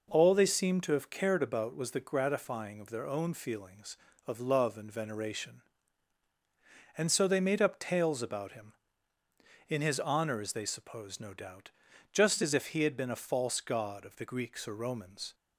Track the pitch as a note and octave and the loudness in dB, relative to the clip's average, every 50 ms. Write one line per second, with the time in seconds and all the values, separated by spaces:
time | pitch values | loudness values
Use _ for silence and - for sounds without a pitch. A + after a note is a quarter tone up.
0 | _ - D#3+ D#3 E3 F3+ G3 G3+ G3 F#3 - - G3 F#3 F#3 F#3 - - D3+ C#3 | _ 2 6 8 8 8 8 6 4 4 4 0 2 2 0 0 2 0 0 0
1 | - _ - - F#3+ G3 F#3+ F3 C#3 A2+ B2 A2+ A2 A#2 - C#3+ B2+ A#2 - C3+ | 0 _ -6 -2 0 2 2 2 2 0 0 -2 -2 -4 -4 -6 -6 -4 -4 -6
2 | - - - C3+ C3 C#3+ C#3+ C#3 - - B2+ A2+ G#2+ G2+ G#2 G#2+ G#2 F#2 A2+ A2 | -6 -2 0 0 2 2 0 -2 -4 -6 -6 -6 -6 -8 -10 -14 -12 -8 -8 -6
3 | C#3 C#3+ C#3 D3+ E3 E3+ E3 - - B2+ A2+ G#2 G2 F#2 F#2+ G#2 G#2 - - _ | -4 -4 -2 -2 -2 -2 -4 -4 -4 -6 -6 -6 -8 -14 -20 -18 -16 -16 -16 _
4 | - - _ _ _ - A#2 A2 B2 B2+ C3+ C3 B2 A2+ G2+ G#2+ G#2+ G#2+ G#2 A2+ | -20 -20 _ _ _ -8 -6 -6 0 2 4 4 4 2 0 -6 -14 -8 -6 -6
5 | A2 G#2+ G#2+ G#2+ A2 G#2+ G#2 - - A#2 A#2 B2 _ _ _ _ _ _ _ _ | -6 -6 -4 -4 -4 -4 -4 -6 -8 -10 -14 -20 _ _ _ _ _ _ _ _
6 | _ _ _ _ _ _ _ _ _ _ _ _ _ - - - - - _ - | _ _ _ _ _ _ _ _ _ _ _ _ _ -20 -20 -20 -20 -12 _ -4
7 | D#3+ E3 - - G3 F#3 F#3+ F#3+ F#3 F#3+ G3+ G#3 G#3+ G3 - _ - - F3+ F3+ | 0 2 4 4 4 4 4 4 4 4 4 4 4 2 2 _ -2 0 2 4
8 | E3+ D#3+ D3+ B2 A#2+ - G#2 G#2 G2+ F#2+ - A2+ G#2+ G#2+ _ _ _ _ _ _ | 4 2 2 0 -4 -4 -4 -6 -6 -8 -12 -16 -20 -20 _ _ _ _ _ _
9 | _ _ _ _ _ _ _ _ _ - - - - _ D#3 D3 D3 D#3 C#3 C3+ | _ _ _ _ _ _ _ _ _ -20 -20 -20 -6 _ -2 0 2 0 0 0
10 | D#3+ D#3 C#3 D#3 E3 D#3 B2+ G#2+ G#2 - - A2+ G#2 - - - _ - - A#2 | 0 0 2 2 2 0 -2 -2 -4 -4 -6 -4 -4 -6 -8 -8 _ -14 -12 -12
11 | G#2 G2 F#2+ - A2+ G2+ F#2+ - G#2 F#2+ F#2 F#2+ _ - _ _ _ _ - - | -12 -12 -12 -12 -12 -12 -10 -12 -12 -12 -14 -16 _ -20 _ _ _ _ -20 -20
12 | - _ _ - G#3 G#3 - - - D3+ D3 C3+ - - - D#3+ D3+ D3+ C3 A#2+ | -20 _ _ 6 6 6 6 0 0 2 2 0 0 0 -2 0 0 0 0 -2
13 | C3 B2 B2 - - - D3 B2+ B2+ A#2+ - - - - C3 A2+ G#2+ G2+ G2+ G2+ | -4 -4 -4 -6 -4 -2 0 0 0 0 -2 -4 -4 -2 -2 -2 -2 -4 -8 -12
14 | - G2 - - A#2 - B2+ B2+ A#2+ A#2 - - - A#2+ G#2 G#2+ A#2 B2+ B2+ A2+ | -14 -18 -12 -12 -10 -6 -4 -6 -6 -6 -8 -10 -8 -8 -6 -4 -4 -4 -4 -6
15 | F#2 F#2 G2+ - - - - _ _ _ _ | -8 -12 -12 -12 -12 -12 -12 _ _ _ _